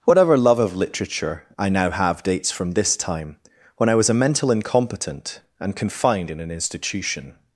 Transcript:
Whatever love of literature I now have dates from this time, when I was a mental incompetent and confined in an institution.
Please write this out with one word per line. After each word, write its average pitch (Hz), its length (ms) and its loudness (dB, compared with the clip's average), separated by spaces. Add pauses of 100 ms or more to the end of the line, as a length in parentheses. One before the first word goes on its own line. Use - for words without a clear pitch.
Whatever 175 320 6
love 120 220 6
of 101 180 0
literature 85 680 -4 (160)
I 98 100 0
now 92 220 2
have 87 320 -2
dates 92 260 -2
from 90 220 -6
this 95 260 0
time, 80 400 -8 (400)
when 113 100 2
I 113 60 4
was 113 160 4
a 113 60 2
mental 135 340 0
incompetent 107 920 -2 (180)
and 95 160 -6
confined 101 560 0
in 78 80 -10
an 82 100 -10
institution. 82 840 -8 (200)